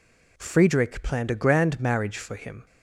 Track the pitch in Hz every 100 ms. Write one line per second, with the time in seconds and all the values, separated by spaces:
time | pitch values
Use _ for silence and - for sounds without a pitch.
0 | _ _ _ _ - 165 180 143 120 -
1 | - 127 117 110 131 151 165 131 127 117
2 | 104 - - 110 120 107 - _